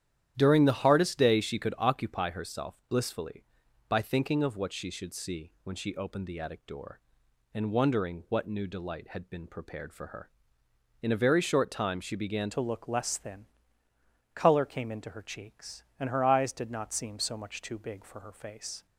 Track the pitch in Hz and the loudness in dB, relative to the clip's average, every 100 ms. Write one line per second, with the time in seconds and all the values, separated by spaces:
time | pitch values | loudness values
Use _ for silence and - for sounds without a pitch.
0 | _ _ _ 123 139 151 143 123 135 151 | _ _ _ 4 6 8 8 6 6 6
1 | 175 - 123 110 - 113 110 - 113 131 | 6 6 6 6 2 -2 -4 0 0 0
2 | 113 - 87 87 82 - 71 _ _ 123 | -6 -4 -4 -4 -8 -8 -10 _ _ -2
3 | - - 80 - _ _ _ _ _ 110 | -2 -8 -10 -12 _ _ _ _ _ -2
4 | - 135 139 151 143 104 95 - 95 - | 2 0 2 0 0 -2 -6 -6 -8 -8
5 | 90 - - 85 78 _ 95 92 104 92 | -10 -10 -8 -8 -10 _ -12 -8 -6 -6
6 | 95 101 92 85 78 80 - 71 - - | -6 -6 -8 -6 -8 -10 -12 -12 -12 -18
7 | _ _ _ _ _ 113 107 110 139 120 | _ _ _ _ _ -6 0 2 4 2
8 | 90 87 - 113 107 104 98 95 87 82 | 0 -6 -2 -2 -2 -6 -4 -6 -6 -8
9 | - 95 90 87 82 - - 80 73 - | -8 -12 -10 -12 -12 -14 -10 -10 -10 -12
10 | 76 - - _ _ _ _ _ _ _ | -12 -12 -16 _ _ _ _ _ _ _
11 | 117 110 123 165 - 143 123 - 101 92 | -2 2 4 4 4 2 2 -2 -2 -2
12 | - 104 104 107 104 139 120 113 - 117 | -6 -6 -2 -2 -2 -2 -2 -4 -2 -2
13 | - - 110 98 107 _ _ _ _ _ | -2 -6 -8 -14 -18 _ _ _ _ _
14 | _ _ _ - 170 147 135 - 113 110 | _ _ _ 4 6 6 2 -4 -6 -8
15 | 104 107 - - 104 _ - - _ _ | -10 -12 -12 -12 -14 _ -16 -16 _ _
16 | 131 131 131 135 135 - 113 117 107 - | -4 2 6 6 4 -4 -8 -6 -6 -6
17 | 113 104 - 113 104 - - 110 113 98 | -6 -6 -6 -6 -10 -12 -10 -8 -8 -12
18 | - - 101 - 107 107 - - _ | -14 -16 -16 -14 -16 -12 -12 -12 _